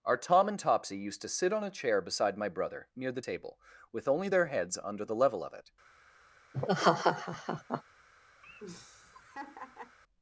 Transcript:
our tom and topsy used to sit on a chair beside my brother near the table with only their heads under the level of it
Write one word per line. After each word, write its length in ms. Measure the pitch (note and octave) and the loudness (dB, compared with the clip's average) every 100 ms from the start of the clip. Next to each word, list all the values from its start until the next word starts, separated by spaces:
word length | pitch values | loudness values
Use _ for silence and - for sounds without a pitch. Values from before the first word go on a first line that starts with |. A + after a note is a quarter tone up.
our 140 | - B2+ | 2 0
tom 300 | - F3+ G3+ | 6 6 6
and 100 | G3+ | 0
topsy 400 | D#3 A2+ - G2 | 2 2 2 -6
used 240 | G2+ - | -6 -8
to 80 | G#2 | -6
sit 240 | - F#3 | 0 0
on 100 | G#3+ | 0
a 60 | G3+ | -4
chair 320 | - B2+ G2+ | -2 2 2
beside 340 | F#2 - G#2 | 2 2 2
my 140 | G2 G#2 | 2 -4
brother 400 | F2+ E2 - - | -2 -4 -4 -14
near 160 | - C3 | -6 -4
the 100 | B2+ | -4
table 400 | A#2+ F2 - - - - - | -4 -6 -8 -16 -20 -20 -10
with 160 | A2+ - | -4 0
only 220 | D3 G3 | 0 4
their 180 | F#3+ | 2
heads 320 | E3 C3+ F2+ F2+ | 2 0 -2 -4
under 280 | F#2+ G#2 | -6 -8
the 100 | G#2 | -4
level 280 | A2 C3+ G#2 | 2 4 2
of 120 | C#2 | -8
it 160 | A#1 - _ _ - - _ _ _ _ C3 - G3 F#3+ E3 E3+ E3 - E3 - - - - - _ _ _ _ _ - - G3 F3 - - - - - C#4 C#4 - C4 - A#4 _ _ _ | -12 -18 _ _ -20 -20 _ _ _ _ -6 -2 4 4 4 0 0 -8 -8 -6 -8 -6 -8 -8 _ _ _ _ _ -20 -18 -16 -16 -20 -20 -20 -20 -18 -16 -14 -16 -18 -18 -20 _ _ _